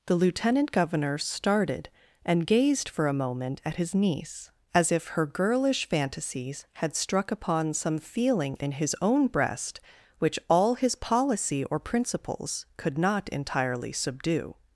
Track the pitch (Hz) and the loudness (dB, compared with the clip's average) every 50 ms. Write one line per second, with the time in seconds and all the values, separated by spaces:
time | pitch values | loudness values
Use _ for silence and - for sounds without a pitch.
0 | _ - 185 170 180 180 170 - - 226 247 277 285 - - 196 175 160 170 156 | _ 2 2 4 4 4 2 2 0 2 4 4 2 2 2 0 2 2 0 0
1 | 147 143 143 151 - - - - - 202 202 214 196 143 127 - - - _ _ | 0 0 -2 -4 -4 -6 -6 -2 0 2 2 2 2 0 -2 -6 -8 -14 _ _
2 | - _ _ _ _ - 170 170 170 - 214 233 269 285 285 - - - - - | -20 _ _ _ _ 0 2 2 4 4 4 4 6 4 2 0 -2 -6 -2 0
3 | 156 143 139 139 135 127 123 127 127 127 135 - - 156 156 - 170 170 - 190 | 0 0 2 0 -2 -2 -4 -4 -4 -6 -6 -4 -6 -6 -2 -2 -4 0 2 2
4 | 202 196 147 - - - - - - - _ _ _ _ - 175 170 - 170 160 | 2 2 0 -2 -6 -12 -14 -16 -16 -18 _ _ _ _ 2 4 4 4 2 0
5 | - - - 170 160 143 - - 185 208 240 262 269 269 262 - - - - 151 | -2 -2 -2 -2 -2 -2 0 0 0 2 2 2 2 2 0 0 -2 0 0 0
6 | 139 139 - - - - - 135 123 131 139 - - _ _ - - 156 - - | 0 -2 -4 -6 -8 -6 -6 -6 -8 -8 -10 -12 -14 _ _ -4 -4 -4 -2 -4
7 | - - 196 190 196 - - - - - 165 160 160 156 151 - - 165 156 156 | -4 0 0 -2 0 -2 -6 -4 -2 0 0 0 0 0 -2 -2 -2 -2 -2 -2
8 | - - - 226 240 262 254 185 143 139 135 - 143 143 143 135 160 147 - - | -4 -6 -4 0 2 2 2 2 0 -2 -4 -4 -4 -4 -2 -2 -2 -2 -2 0
9 | 180 202 254 294 285 240 - 147 131 - - - - - - - - - - - | 0 2 4 4 2 2 2 2 0 0 -2 -6 -8 -10 -12 -14 -20 -20 -20 -20
10 | - _ _ _ 165 156 - - _ - 165 175 196 226 247 - 262 247 - _ | -20 _ _ _ 0 0 0 -2 _ 4 4 6 6 4 2 2 0 0 0 _
11 | - - 226 240 269 285 226 - - - 151 139 131 - 147 156 - - - 240 | -2 0 2 2 2 2 0 0 0 -2 -2 -2 -2 -2 -4 -4 -2 0 0 0
12 | 247 - - - - - - - - - - - - _ _ - - 160 135 156 | 0 0 -4 -6 -4 -6 -6 -6 -6 -8 -8 -8 -10 _ _ -4 -4 -2 0 2
13 | 170 196 214 202 - - - 143 139 - - 143 127 127 123 123 120 117 135 - | 2 2 2 0 -4 -4 -6 -6 -4 -2 0 0 0 0 0 -2 -4 -6 -6 -4
14 | - 143 131 131 - 160 170 139 65 - - _ _ _ _ | -4 -4 -6 -4 -2 0 0 0 -2 -6 -12 _ _ _ _